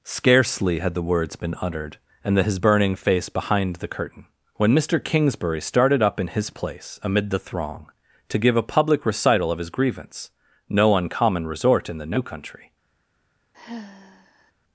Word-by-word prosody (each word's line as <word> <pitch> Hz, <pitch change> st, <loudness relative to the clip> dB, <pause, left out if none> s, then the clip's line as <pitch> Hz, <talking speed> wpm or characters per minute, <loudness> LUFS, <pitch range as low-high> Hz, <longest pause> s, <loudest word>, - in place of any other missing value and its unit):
Scarcely 110 Hz, -9 st, +3 dB
had 90 Hz, -1 st, -3 dB
the 90 Hz, -, -3 dB
words 85 Hz, -2 st, -1 dB
been 85 Hz, -1 st, -6 dB
uttered, 80 Hz, -4 st, -6 dB, 0.3 s
and 100 Hz, -, +1 dB
the 95 Hz, -, +4 dB
his 100 Hz, -1 st, -1 dB
burning 100 Hz, 0 st, +3 dB
face 90 Hz, -1 st, 0 dB
behind 95 Hz, -4 st, -1 dB
the -, -, -8 dB
curtain, -, -, -9 dB, 0.3 s
when 105 Hz, +2 st, +3 dB
Mister 155 Hz, +3 st, +2 dB
Kingsbury 130 Hz, -, 0 dB
started 130 Hz, -, +3 dB
up 105 Hz, -, +1 dB
in 90 Hz, -, -3 dB
his 105 Hz, +3 st, -4 dB
place -, -, -10 dB
amid 105 Hz, 0 st, -1 dB
the 95 Hz, -, -1 dB
throng, 75 Hz, -5 st, -8 dB, 0.4 s
to -, -, -1 dB
give 120 Hz, +2 st, +3 dB
a 115 Hz, -, +3 dB
public 155 Hz, +6 st, +1 dB
recital 110 Hz, -2 st, +2 dB
of 85 Hz, -, -3 dB
his 85 Hz, 0 st, -7 dB
grievance, 130 Hz, +4 st, -4 dB, 0.4 s
no 105 Hz, 0 st, +4 dB
uncommon 90 Hz, -1 st, 0 dB
resort 80 Hz, +2 st, +1 dB
in 85 Hz, -, -8 dB
the 75 Hz, -, -10 dB
new 80 Hz, -, -2 dB
country. -, -, -14 dB
100 Hz, 165 wpm, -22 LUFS, 85-115 Hz, 0.4 s, the